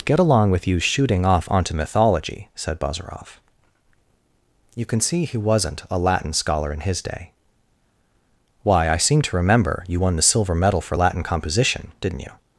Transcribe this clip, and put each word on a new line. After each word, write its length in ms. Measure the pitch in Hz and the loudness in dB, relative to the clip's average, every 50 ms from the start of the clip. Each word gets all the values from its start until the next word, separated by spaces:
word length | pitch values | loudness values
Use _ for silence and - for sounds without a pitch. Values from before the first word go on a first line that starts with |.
| - | 0
"Get 140 | - 139 165 | 2 2 4
along 320 | 185 160 135 113 104 101 | 4 6 6 4 4 4
with 160 | 92 87 - | 2 2 2
you 120 | 95 90 85 | 0 0 0
shooting 460 | - - - - 139 123 104 92 92 | 0 -2 0 0 2 2 2 2 4
off 240 | 95 92 90 - - | 4 2 2 2 0
onto 220 | - 95 87 - 87 | 0 0 0 0 -2
mythology!" 760 | 78 76 - - 104 110 113 95 78 - - - - - _ _ | -4 -4 -2 2 4 4 4 4 2 -2 -6 -12 -12 -16 _ _
said 240 | - - - 80 - | -8 -6 -6 -4 -4
Bazarov. 600 | 69 71 71 - - - - - - - - _ _ _ _ _ _ _ _ _ _ _ _ _ _ _ _ _ _ _ _ _ _ _ _ _ _ _ _ | -4 -4 -4 -8 -10 -12 -14 -16 -16 -20 -20 _ _ _ _ _ _ _ _ _ _ _ _ _ _ _ _ _ _ _ _ _ _ _ _ _ _ _ _
"You 120 | 120 117 | -8 -6
can 160 | - - 113 | -2 -2 -2
see 240 | - - 170 175 165 | 0 0 -2 -2 -4
he 120 | - - | -4 -4
wasn't 460 | 113 104 107 110 110 - 78 76 - - - | -2 0 2 2 2 0 -2 -6 -10 -8 -4
a 60 | 92 | -4
Latin 360 | 90 87 92 90 - - 78 76 | 0 2 2 2 0 -2 -4 -4
scholar 400 | - - - 78 76 76 73 73 | -4 -2 -2 -2 -2 -2 -4 -6
in 80 | 76 | -4
his 200 | - 101 90 - | -4 -4 -4 -4
day. 300 | - - - - 87 - _ _ _ _ _ _ _ _ _ _ _ _ _ _ _ _ _ _ _ _ _ _ _ _ _ _ _ | -6 -8 -10 -10 -14 -18 _ _ _ _ _ _ _ _ _ _ _ _ _ _ _ _ _ _ _ _ _ _ _ _ _ _ _
Why, 260 | 104 98 85 82 80 | 2 4 4 4 2
I 80 | 80 | 0
seem 240 | 82 - - 147 151 139 | 0 2 2 2 2 2
to 120 | - - | 0 0
remember, 480 | 90 87 92 107 123 - - - - - | 0 2 4 4 4 2 0 -4 -6 -6
you 120 | - 87 | -4 -2
won 180 | 87 92 92 87 | 0 0 0 0
the 60 | 80 | 2
silver 340 | - - - 113 104 92 85 | 0 2 2 2 0 0 0
medal 260 | 85 90 101 95 82 | 2 2 2 2 0
for 160 | - - - | -4 -2 -2
Latin 300 | 73 87 90 - 87 | 0 0 0 0 -2
composition, 720 | 80 - 85 80 - 80 90 110 123 - - - - - - _ | -4 -4 -4 -4 -4 -2 0 0 0 0 -2 -4 -10 -16 -14 _
didn't 200 | - 98 - - | -6 -6 -6 -6
you?" 120 | - - - _ _ _ _ | -12 -14 -18 _ _ _ _